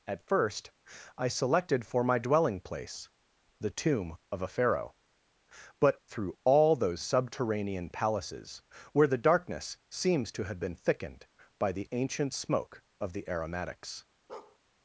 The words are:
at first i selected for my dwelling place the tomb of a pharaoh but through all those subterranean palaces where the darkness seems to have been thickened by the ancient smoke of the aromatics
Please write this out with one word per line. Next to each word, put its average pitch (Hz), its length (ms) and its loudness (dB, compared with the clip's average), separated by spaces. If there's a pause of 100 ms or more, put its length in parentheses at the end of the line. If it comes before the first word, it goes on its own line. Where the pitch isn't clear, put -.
at 98 180 -6
first 131 460 0 (440)
i 127 120 -2
selected 135 580 0
for 123 180 0
my 123 140 4
dwelling 123 420 2
place - 520 -10 (480)
the 107 100 -2
tomb 95 480 -2 (140)
of 92 100 -4
a 92 60 -2
pharaoh 98 480 0 (840)
but 139 160 6 (100)
through 92 380 -6
all 151 320 6
those 92 260 0
subterranean 107 880 -2
palaces 95 720 -4 (300)
where 147 160 6
the 131 100 2
darkness 135 600 2 (120)
seems 160 440 0
to 117 100 -4
have 92 160 -6
been 90 160 -4
thickened 80 500 -4 (320)
by 104 140 0
the 92 200 -6
ancient 131 440 -2
smoke - 480 -4 (180)
of 92 140 -4
the 101 160 -8
aromatics 85 760 -6 (800)